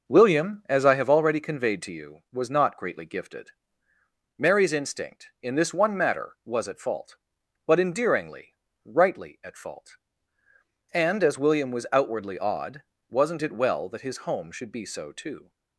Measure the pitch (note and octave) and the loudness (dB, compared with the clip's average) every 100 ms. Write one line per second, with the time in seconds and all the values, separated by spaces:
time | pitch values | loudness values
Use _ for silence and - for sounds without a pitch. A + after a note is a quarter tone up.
0 | _ C#3+ A3 D3+ F#3 G#3 - C#3 C#3 C3+ | _ 6 8 6 0 -8 -2 4 4 4
1 | B2+ D3+ D#3 D3+ D3+ D3 A#2+ G2 G2 D#2+ | 4 4 4 0 -4 -2 -2 -2 -8 -12
2 | D2+ D2+ _ B2 A#2+ D3 C3 - F#2 E2 | -14 -20 _ -8 -2 0 0 0 -10 -8
3 | E2 F#2+ - - - _ _ _ _ _ | -8 -8 -8 -16 -16 _ _ _ _ _
4 | _ _ _ - D3 G3+ F3+ D3 C#3 - | _ _ _ 0 2 4 2 0 -4 -8
5 | D2+ _ - _ B2 C#3 E3 E3 G#3+ F#3+ | -10 _ -20 _ -4 0 0 2 0 2
6 | D#3 D#2+ - _ - A#2 G2+ F2+ B2+ F2+ | 0 0 -6 _ -4 -4 -4 -8 -6 -6
7 | - _ _ _ _ _ - D#3+ F#3 F3 | -8 _ _ _ _ _ 2 2 2 -2
8 | A#3+ B2 D#2+ C#2+ - _ _ _ - A#2+ | 0 0 -2 -16 -20 _ _ _ -4 2
9 | F#3 - E2 - F2+ - - C#2+ - - | 2 0 -16 -16 -18 -14 -14 -14 -20 -20
10 | _ _ _ _ _ _ _ _ _ F3 | _ _ _ _ _ _ _ _ _ 0
11 | E3 G#3 D#3+ C3 D3 D3+ C3 B2 A#2+ C3+ | 0 4 2 4 2 2 0 -6 0 0
12 | A2 A2 G2 F#2 G2+ E2+ D#2 C#3+ _ _ | 2 -4 -6 -4 -4 -2 -6 -10 _ _
13 | _ A#2+ D3+ E3 D#3 G#2 B2 D#2+ F#2 G#2+ | _ 0 0 0 -6 0 0 0 -4 -8
14 | C3 B2 - B2 E2 - A2+ A#2 G2 - | -10 -8 -6 -6 -8 -14 -12 -10 -10 -10
15 | D2+ - D#3+ F2+ D#2 _ _ | -12 -12 -12 -14 -18 _ _